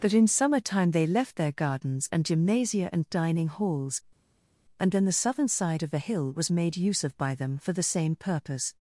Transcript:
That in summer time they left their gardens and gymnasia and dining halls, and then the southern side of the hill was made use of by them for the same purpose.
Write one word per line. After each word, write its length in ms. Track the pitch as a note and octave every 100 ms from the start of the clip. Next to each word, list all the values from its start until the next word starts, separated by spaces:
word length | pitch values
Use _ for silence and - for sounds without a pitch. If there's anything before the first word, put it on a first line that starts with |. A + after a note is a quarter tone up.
That 140 | G#3
in 120 | A3 A3
summer 320 | - C#4+ C#4+
time 300 | - G3 F3+
they 160 | E3
left 300 | D#3+ G3+ C4
their 160 | - D3+
gardens 580 | C#3+ D3 C3+ C3+ C3 -
and 140 | E3+
gymnasia 640 | D#3 D#3+ E3+ A#3 B3 G#3 F3
and 160 | F3 D#3
dining 360 | F3+ E3 E3 E3
halls, 540 | D#3 G3+ D3 C3+ - - _ _ _ _ _ _ -
and 140 | F#3+
then 120 | G3
the 60 | F#3+
southern 380 | F3 A#3 C4 C#4
side 340 | - F3 D#3+
of 80 | D#3
the 80 | D3+
hill 340 | F3 G#3 C3+
was 160 | C#3 D#3+
made 260 | F3 E3+ E3
use 300 | F#3+ F#3+ D3
of 100 | -
by 180 | C3+
them 240 | C3 C3 C#3
for 140 | -
the 100 | F3+
same 340 | E3+ F#3 D#3+ D#3+
purpose. 580 | - D#3 - C3 - - _